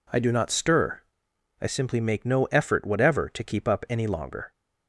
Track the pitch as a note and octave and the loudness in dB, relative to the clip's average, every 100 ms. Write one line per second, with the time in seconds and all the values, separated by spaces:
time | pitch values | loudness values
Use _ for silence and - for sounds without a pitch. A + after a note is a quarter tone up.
0 | _ A#2+ A#2+ A#2+ G#2 - - D#3+ E2 - | _ 0 2 0 0 0 2 2 2 -4
1 | _ _ _ _ _ _ - - C3 A#2+ | _ _ _ _ _ _ -6 -2 -2 0
2 | A2+ G#2 B2 C3 C3 C#3+ - G2+ F#2+ G2+ | 0 -2 0 0 2 2 2 -2 0 2
3 | C#3+ C3 C#2 - A2+ G#2 A2+ G2+ - A#2 | 2 2 -4 -8 -4 -2 0 -2 -2 -4
4 | A2 E2+ C2+ - - _ _ _ | -2 -4 -6 -10 -12 _ _ _